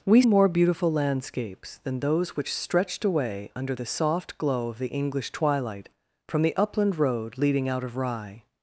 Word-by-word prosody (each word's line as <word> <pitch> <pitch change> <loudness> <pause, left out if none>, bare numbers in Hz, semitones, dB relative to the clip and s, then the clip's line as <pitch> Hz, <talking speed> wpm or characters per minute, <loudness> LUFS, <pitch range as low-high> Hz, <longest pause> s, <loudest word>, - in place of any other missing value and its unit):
We 225 +6 +8
more 200 -5 +7
beautiful 175 -2 +3
landscapes 130 -8 -3
than 130 -1 -4
those 155 +6 0
which 145 - -2
stretched 180 +3 0
away 125 - -1
under 135 0 -3
the 125 -1 -5
soft 160 +8 -1
glow 130 -6 -1
of 115 -1 -8
the 125 -1 -4
English 140 -3 -2
twilight 130 -10 -1 0.4
from 155 - 0
the 160 - +2
upland 205 -2 +1
road 120 -5 -1
leading 140 -1 +2
out 130 -1 -2
of 125 -1 -7
Rye. 115 -4 -5
140 Hz, 175 wpm, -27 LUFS, 125-170 Hz, 0.4 s, We